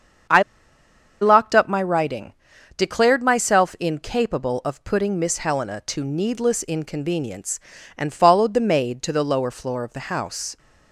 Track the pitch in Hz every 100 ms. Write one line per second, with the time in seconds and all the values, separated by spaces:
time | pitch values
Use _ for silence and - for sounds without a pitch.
0 | _ _ _ 170 196 _ _ _ _ _
1 | _ _ 208 214 226 220 - 196 185 165
2 | 151 123 - _ _ - - - 185 -
3 | 233 262 247 240 - 196 185 - 170 151
4 | - 240 233 143 131 123 143 - - 202
5 | 202 185 170 - 165 143 110 104 - -
6 | 139 151 214 247 240 220 - 160 151 151
7 | 147 170 127 95 - - - - - -
8 | 151 - 175 185 220 226 220 156 123 123
9 | - 151 143 135 127 - 131 123 120 131
10 | - 175 92 - - - _ _ _